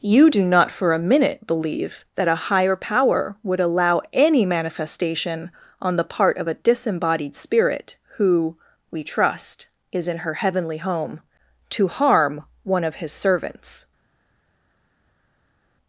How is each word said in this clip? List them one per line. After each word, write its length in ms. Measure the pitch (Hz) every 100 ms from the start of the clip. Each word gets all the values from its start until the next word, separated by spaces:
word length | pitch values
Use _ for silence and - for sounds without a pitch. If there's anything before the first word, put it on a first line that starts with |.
"You 280 | 208 226 311
do 120 | 208
not 280 | 185 180 -
for 220 | - 170
a 60 | 165
minute 460 | 170 285 240 -
believe 600 | - 165 156 151 160 - _
that 120 | - 165
a 80 |
higher 400 | 165 - 190 185
power 640 | 185 - 214 269 175 - 196
would 160 | 202 185
allow 420 | 175 170 175 175 -
any 360 | - 311 302 185
manifestation 1040 | 175 165 - 156 - 170 165 175 160 165 _ - _
on 160 | 185
the 80 | 175
part 340 | 165 - 190 -
of 120 | 165
a 60 |
disembodied 840 | 160 - 240 233 180 165 165 143 -
spirit 640 | - 226 170 - - - _ -
who 400 | 196 170 160 165 _ _ _
we 140 | 160
trust 640 | - - 175 175 - - - _ _
is 160 | 185 170
in 100 | 165
her 160 | 165
heavenly 440 | 151 190 180 165 156
home 420 | 180 170 135 156 _ _ _ _ _
to 180 | - 185
harm 580 | - 285 185 143 147 - _
one 200 | - 185
of 120 | 165 -
His 160 | 151
servants?" 760 | - 196 185 - - - - - _ _ _ _ _ _ _ _ _ _ _ _ _ _ _ _ _ _ _